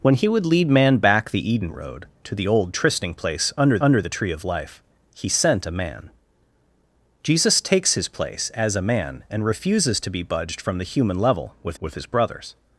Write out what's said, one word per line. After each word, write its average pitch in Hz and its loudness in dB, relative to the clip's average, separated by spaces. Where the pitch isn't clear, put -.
When 135 6
He 170 0
would 214 0
lead 170 4
man 135 6
back 104 4
the 95 -2
Eden 95 -2
road 67 -12
to - -10
the 98 -4
old 98 2
trysting 101 -2
place - -4
under 139 4
under 139 4
the 85 -4
tree 95 -4
of 78 -6
life 87 -6
He - -8
sent 123 2
a 82 -6
man. 85 -8
Jesus - 2
takes - 0
His 92 -4
place - -8
as 110 -2
a 92 0
man 92 -4
and 107 -4
refuses 135 0
to - -8
be 90 -6
budged 85 -6
from 92 -4
the 90 -6
human 98 0
level 104 0
with 82 -6
with 78 -8
His - -10
brothers. - -4